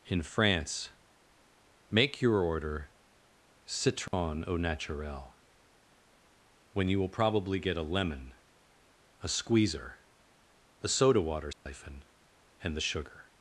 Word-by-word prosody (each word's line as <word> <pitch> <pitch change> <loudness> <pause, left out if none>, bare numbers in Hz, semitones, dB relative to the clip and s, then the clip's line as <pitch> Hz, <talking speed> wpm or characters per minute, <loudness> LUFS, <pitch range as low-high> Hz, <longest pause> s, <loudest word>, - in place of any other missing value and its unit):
In 90 -4 -1
France 95 -1 +2 1.0
make 115 +7 +4
your 115 -5 +5
order 80 -3 -3 0.8
"citron 80 -4 -1
au 90 -2 -1
naturel," 75 -4 -5 1.4
when 95 -2 +1
you 100 +1 +2
will 95 -1 0
probably 105 -2 +1
get 95 -2 -1
a 85 - -2
lemon, 75 -7 -3 0.9
a - - -6
squeezer, 110 -2 +1 0.8
a - - -3
soda 135 0 +6
water 80 -3 -4
siphon, 70 0 -14 0.6
and 75 - -4
the 80 - -4
sugar. - - -4
85 Hz, 105 wpm, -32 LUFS, 75-100 Hz, 1.4 s, soda